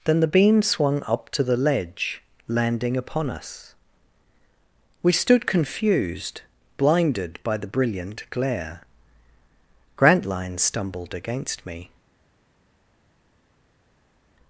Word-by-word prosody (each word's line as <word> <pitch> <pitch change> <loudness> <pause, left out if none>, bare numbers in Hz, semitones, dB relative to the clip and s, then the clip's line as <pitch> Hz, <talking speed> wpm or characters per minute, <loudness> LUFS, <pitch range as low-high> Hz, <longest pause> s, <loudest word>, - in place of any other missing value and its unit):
Then 160 +1 +3
the 160 - +4
beam 205 +6 +6
swung 150 -9 +1
up 115 +2 -3
to 140 - +1
the 125 -1 +1
ledge, 130 - -1 0.2
landing 120 +1 -1
upon 145 +3 -4
us. - - -11 1.3
We 175 - +4
stood 240 +7 +4
confused, 180 - -1 0.4
blinded 140 - +1
by 110 -2 -1
the 105 -1 -9
brilliant 105 -3 -3
glare. 90 -11 -4 1.1
Grantline 95 - +3
stumbled 90 -1 -1
against 115 +9 -6
me. 85 0 -12
125 Hz, 95 wpm, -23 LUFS, 95-155 Hz, 1.3 s, beam